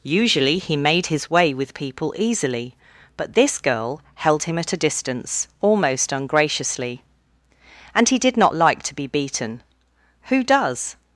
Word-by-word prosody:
Usually 160 - +3
he 170 -4 -3
made 150 +5 +2
his 155 -3 -3
way 170 -2 +4
with 135 0 -6
people 145 +2 -7
easily, 140 - -2 0.4
but - - -7
this 260 +5 +3
girl 125 +5 -2
held 155 -2 +1
him 165 0 -4
at 170 +2 -3
a - - -1
distance, 140 -6 -2
almost 200 -13 +2
ungraciously. 135 -3 -1 0.9
And 230 +2 +5
he 260 - +3
did 255 0 +1
not 200 - +5
like 160 -2 +3
to 140 - -5
be 140 -1 -7
beaten. 130 -4 -4 0.7
Who 260 0 +2
does? 270 - +1
150 Hz, 150 wpm, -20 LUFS, 135-185 Hz, 0.9 s, And